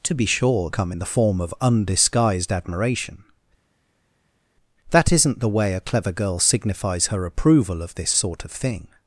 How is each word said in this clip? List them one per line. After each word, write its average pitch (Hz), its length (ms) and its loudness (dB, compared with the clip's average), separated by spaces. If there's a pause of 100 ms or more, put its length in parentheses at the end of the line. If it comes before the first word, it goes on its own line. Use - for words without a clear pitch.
To 175 120 -2
be 120 100 0
sure, 107 460 0
come 87 200 -2
in 87 100 -8
the 95 60 -4
form 107 340 2
of 85 220 -4
undisguised 107 880 2
admiration. 98 720 -4 (1700)
That 165 220 6
isn't 147 280 2
the 120 80 0
way 104 260 0
a 92 60 -4
clever 98 320 -2
girl 92 260 -2
signifies 98 680 0
her 95 180 -2
approval 95 580 2
of 82 120 -12
this - 160 -4
sort - 340 -4
of - 60 -14
thing. - 380 -6 (180)